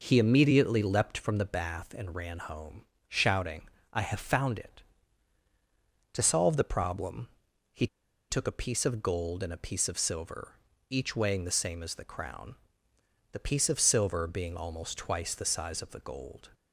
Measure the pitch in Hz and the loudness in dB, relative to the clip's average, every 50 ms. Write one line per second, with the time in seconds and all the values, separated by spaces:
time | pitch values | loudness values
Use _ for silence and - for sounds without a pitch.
0 | - - 131 123 110 110 123 139 147 143 131 139 135 - 117 110 104 98 95 104 | 4 6 6 6 8 8 8 8 8 8 8 6 6 6 2 2 2 4 4 2
1 | 107 - - - - - 107 101 101 - - 92 85 85 82 85 - - - - | 2 2 -4 -6 -4 -2 0 0 0 0 -2 -4 -4 -4 -6 -8 -10 -10 -10 -10
2 | 107 87 82 90 85 85 87 87 - - 80 76 78 78 82 - - _ _ _ | -8 -8 -6 -8 -8 -8 -8 -10 -8 -10 -10 -10 -10 -12 -16 -18 -20 _ _ _
3 | _ _ - - - 113 98 95 90 82 78 - - - _ _ _ _ - 117 | _ _ -2 2 4 4 4 4 2 -2 -6 -10 -14 -20 _ _ _ _ -4 -4
4 | 101 - 107 - - - - 131 139 135 113 98 - - _ - - _ _ _ | -2 -2 -4 -6 0 2 2 2 4 2 -2 -4 -6 -12 _ -20 -20 _ _ _
5 | _ _ _ _ _ _ _ _ _ _ _ _ _ _ _ _ _ _ _ _ | _ _ _ _ _ _ _ _ _ _ _ _ _ _ _ _ _ _ _ _
6 | _ _ - - 113 - - 160 175 175 160 139 - - - 107 90 90 90 95 | _ _ -4 0 0 2 4 4 4 4 4 4 0 2 0 0 0 0 -2 -4
7 | 90 90 - 113 120 - _ _ _ _ _ _ _ _ _ - 127 - _ _ | -6 -6 -6 -8 -12 -12 _ _ _ _ _ _ _ _ _ -2 -2 -2 _ _
8 | _ _ _ _ _ _ - 135 - - - - - 131 120 - - 147 120 107 | _ _ _ _ _ _ -4 -2 -2 -2 -6 -4 -6 -4 -2 0 0 0 -2 0
9 | - 98 87 85 85 85 87 92 95 85 85 - - - 98 92 - - 85 - | 0 0 0 0 -2 -2 -4 -4 -4 -6 -6 -8 -8 -8 -2 -2 -2 -2 -2 -2
10 | - - 90 82 82 - - - - - - _ _ _ _ _ _ _ 131 135 | -2 -2 -2 -4 -6 -8 -10 -12 -12 -14 -18 _ _ _ _ _ _ _ -4 -2
11 | 127 - - 113 107 101 101 95 87 87 - - - 92 85 82 82 80 - - | -2 -2 0 2 2 2 2 0 0 0 0 0 0 -2 -6 -6 -8 -8 -10 -10
12 | - - - - 80 69 - - - - 131 _ _ _ _ _ _ _ _ _ | -12 -12 -10 -8 -8 -8 -10 -12 -14 -14 -16 _ _ _ _ _ _ _ _ _
13 | _ _ _ _ _ _ - 107 - - 143 143 - - 147 - - - - 117 | _ _ _ _ _ _ -12 -8 -2 -2 0 2 2 2 2 2 4 4 4 4
14 | 104 92 90 85 82 82 85 98 87 85 87 87 82 85 80 82 82 - - - | 2 2 0 -2 -2 -2 -4 -4 -4 -4 -6 -6 -8 -8 -8 -8 -8 -8 -8 -8
15 | - - 92 85 87 - - - - - - - 78 82 82 - - - - - | -4 -4 -4 -2 -2 -6 -6 -4 -2 -2 -2 -2 -4 -6 -6 -8 -10 -10 -14 -12
16 | - - 65 67 64 - - - - - - _ _ _ | -10 -10 -10 -10 -10 -12 -14 -18 -20 -20 -20 _ _ _